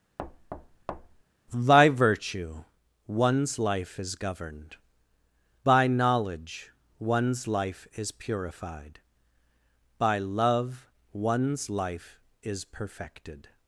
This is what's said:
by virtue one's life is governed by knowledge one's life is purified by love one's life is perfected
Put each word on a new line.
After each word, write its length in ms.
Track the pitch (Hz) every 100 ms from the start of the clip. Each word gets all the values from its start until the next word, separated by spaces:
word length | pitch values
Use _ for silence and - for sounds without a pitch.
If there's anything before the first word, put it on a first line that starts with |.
| _ - - - _ - - _ - - - - _ _ _
by 380 | 123 123 143 151
virtue 760 | 127 120 101 - 98 82 80 - _ _ _ -
one's 500 | 107 123 131 139 -
life 420 | 107 98 90 -
is 160 | 92
governed 600 | 92 98 90 82 76 78 - _ _ _ _ _ _ _ _
by 240 | 135 127 131
knowledge 840 | 123 123 123 101 82 82 - - _ _ _
one's 480 | 110 117 123 123 120
life 400 | 104 98 90 -
is 160 | - 104
purified 880 | - - 104 90 - 87 80 73 - _ _ _ _ _ _ _ _ _ _
by 220 | 110 104
love 720 | 98 101 120 120 123 127 - _ _
one's 600 | 101 110 120 135 143 -
life 480 | 101 92 87 - - _ _
is 220 | 110 98
perfected 840 | - - 104 - 78 - - 73 - _